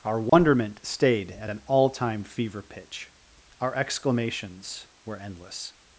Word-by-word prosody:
Our 110 +1 -2
wonderment 120 -5 +5
stayed 115 -10 +1
at 110 -1 -8
an 105 +1 -7
all 135 0 +5
time 115 -6 -4
fever 110 -1 -7
pitch. 100 - -14 0.5
Our 125 +1 -3
exclamations 115 -8 -3 0.2
were 110 -2 -10
endless. 95 -2 -11
110 Hz, 130 wpm, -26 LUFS, 105-130 Hz, 0.5 s, wonderment